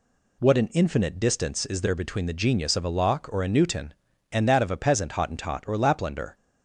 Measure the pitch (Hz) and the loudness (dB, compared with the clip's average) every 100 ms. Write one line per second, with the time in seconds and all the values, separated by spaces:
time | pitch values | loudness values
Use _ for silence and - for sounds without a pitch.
0 | _ _ _ _ 127 127 107 165 180 127 | _ _ _ _ 4 4 2 2 2 2
1 | 85 82 113 - 80 - - 95 101 87 | 0 0 0 0 -4 -4 -6 -2 -2 -2
2 | 92 101 87 82 113 117 76 - 87 87 | -4 -4 -4 0 0 0 0 -2 -2 0
3 | 92 135 - 98 92 117 170 82 73 - | 0 0 -4 -4 0 2 2 -2 -8 -16
4 | _ _ _ 113 110 131 98 90 139 123 | _ _ _ 0 4 4 2 0 0 0
5 | 80 - 82 80 - 69 - 107 127 151 | -2 -4 -4 -4 -6 -8 -4 0 0 0
6 | 80 69 60 _ _ _ | -4 -6 -10 _ _ _